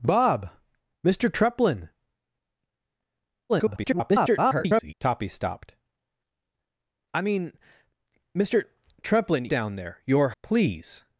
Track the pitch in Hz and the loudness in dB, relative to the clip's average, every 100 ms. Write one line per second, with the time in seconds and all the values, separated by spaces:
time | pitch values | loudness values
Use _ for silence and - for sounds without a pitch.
0 | 120 208 254 123 92 _ _ _ _ _ | 2 2 2 0 -6 _ _ _ _ _
1 | 170 185 233 - 226 240 226 107 82 _ | 0 2 0 2 0 2 0 0 -10 _
2 | _ _ _ _ _ _ _ _ _ _ | _ _ _ _ _ _ _ _ _ _
3 | _ _ _ _ _ 175 214 - - 180 | _ _ _ _ _ 0 0 -2 -2 -2
4 | - 190 233 208 151 143 170 220 - - | 2 2 2 2 2 0 0 0 -2 -4
5 | 131 113 101 - 92 90 - _ _ _ | -4 -2 -6 -6 -6 -6 -16 _ _ _
6 | _ _ _ _ _ _ _ _ _ _ | _ _ _ _ _ _ _ _ _ _
7 | _ 160 202 196 170 _ _ _ _ _ | _ -4 -2 -2 -4 _ _ _ _ _
8 | _ _ _ 175 202 226 - _ _ _ | _ _ _ -4 0 0 -2 _ _ _
9 | - 220 - 147 123 135 107 98 87 - | 0 0 2 -2 0 -2 -2 -6 -10 -12
10 | - 139 139 104 - 233 160 82 - - | 0 2 2 -2 -2 2 2 -2 -14 -20
11 | _ | _